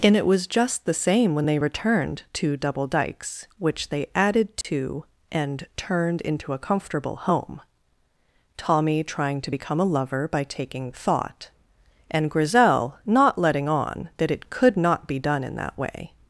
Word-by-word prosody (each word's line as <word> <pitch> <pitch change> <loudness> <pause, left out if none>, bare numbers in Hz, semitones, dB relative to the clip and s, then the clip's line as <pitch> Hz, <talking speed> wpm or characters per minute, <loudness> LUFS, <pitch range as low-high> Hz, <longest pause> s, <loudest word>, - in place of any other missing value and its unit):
And 210 0 +8
it 205 - +1
was 185 -1 +3
just 240 +4 +1
the 165 - +1
same 180 +2 +3
when 150 0 +1
they 150 -1 +2
returned 150 +3 0
to 150 -6 0
Double 140 -1 -2
Dykes, - - -3
which 155 -2 -2
they 145 -2 -4
added 205 +2 +3
to 140 0 -4 0.3
and 140 -4 -3
turned 170 -2 -1
into 150 -1 -4
a 135 - -3
comfortable 185 -3 -3
home - - -2 1.0
Tommy 155 -1 +2
trying 140 -3 -3
to - - -7
become 150 +3 -3
a - - +4
lover 135 -5 0
by 150 -2 -1
taking 130 -2 -7
thought, 130 - -3 0.6
and 155 -1 0
Grizel 155 - +4
not 260 +5 +5
letting 150 -4 +2
on 155 +3 -2
that 160 -1 0
it 150 - -4
could 255 -6 +4
not 170 -2 +2
be 140 -3 -3
done 145 0 -1
in - - -8
that - - -7
way. - - -8
155 Hz, 165 wpm, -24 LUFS, 140-180 Hz, 1.0 s, And